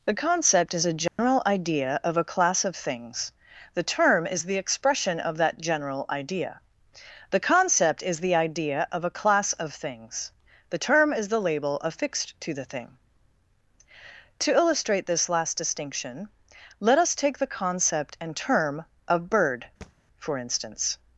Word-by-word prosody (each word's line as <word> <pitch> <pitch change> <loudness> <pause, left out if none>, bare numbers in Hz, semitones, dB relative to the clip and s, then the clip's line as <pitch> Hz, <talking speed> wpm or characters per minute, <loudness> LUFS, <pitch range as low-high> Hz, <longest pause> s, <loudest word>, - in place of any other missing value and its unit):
The 215 - -2
concept 290 - +4
is 175 -1 +1
a 170 -2 0
general 230 +10 +1
idea 165 -9 0
of 170 -1 -1
a 170 - +4
class 180 +2 +2
of 190 -4 -3
things; 120 -4 -6 0.4
the 175 - -1
term 305 - +4
is 175 -3 -3
the 195 +1 -2
expression 195 - +1
of 165 -1 -4
that 160 0 +1
general 145 -5 -3
idea. 140 +7 -5 0.7
The - - +2
concept 335 - +4
is 175 -3 -3
the 185 +1 0
idea 160 -3 0
of 175 0 -4
a 175 - -3
class 205 -1 +3
of 155 -5 -8
things; 115 -3 -8 0.4
the 170 - -3
term 300 +2 +5
is 220 -8 -3
the 225 +2 0
label 150 -6 -1
affixed 215 - -4
to - - -5
the - - -9
thing. - - -11 1.4
To - - +2
illustrate 255 - +2
this 170 0 +1
last 165 -2 0
distinction, 155 +3 -5 0.5
let 235 +6 +5
us 340 0 +5
take 285 -2 -1
the 275 - 0
concept 180 - -1
and 165 -2 -9
term 155 - 0 0.2
of 175 0 0
"bird," 135 - +1 0.5
for 150 -3 -5
instance. 120 -4 -2
175 Hz, 155 wpm, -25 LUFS, 155-205 Hz, 1.4 s, term